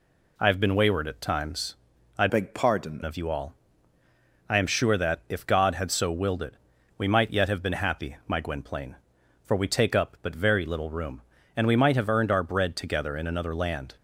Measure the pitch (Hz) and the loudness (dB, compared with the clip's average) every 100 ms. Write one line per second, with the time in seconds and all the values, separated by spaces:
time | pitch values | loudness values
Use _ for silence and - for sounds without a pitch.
0 | _ _ _ _ 107 95 101 98 107 90 | _ _ _ _ 2 4 2 4 4 2
1 | 76 - - 78 76 - - - _ _ | -2 -6 -2 -2 -2 -8 -10 -12 _ _
2 | _ - 101 113 95 - 127 104 80 78 | _ 0 2 2 -2 0 2 2 -4 -8
3 | 80 85 82 76 69 - _ _ _ _ | -8 -4 -4 -4 -6 -14 _ _ _ _
4 | _ _ _ _ _ 107 95 - 117 104 | _ _ _ _ _ 0 2 0 2 2
5 | 85 82 _ 92 - 95 95 87 92 - | 0 -2 _ -8 2 4 4 2 -4 -2
6 | 92 82 98 92 80 _ _ _ _ _ | -2 0 -2 -2 -6 _ _ _ _ _
7 | 101 107 113 104 98 98 95 87 98 82 | 2 2 2 2 2 0 -2 -2 -2 -4
8 | 73 71 - 85 80 73 - 73 64 64 | -8 -12 -6 -6 -4 -8 -8 -10 -10 -16
9 | _ _ _ _ _ 101 98 - 110 104 | _ _ _ _ _ 0 0 0 2 2
10 | 85 - - 80 104 104 80 82 80 80 | -2 -6 -10 0 2 2 0 -4 -4 -6
11 | 78 64 _ _ _ - 113 117 139 131 | -6 -10 _ _ _ -2 2 4 4 2
12 | 104 110 107 98 82 92 92 87 82 80 | 2 2 2 2 0 0 0 -4 -4 -2
13 | 73 73 82 85 85 80 87 76 65 - | -2 -4 -4 -4 -4 -2 -2 -4 -8 -14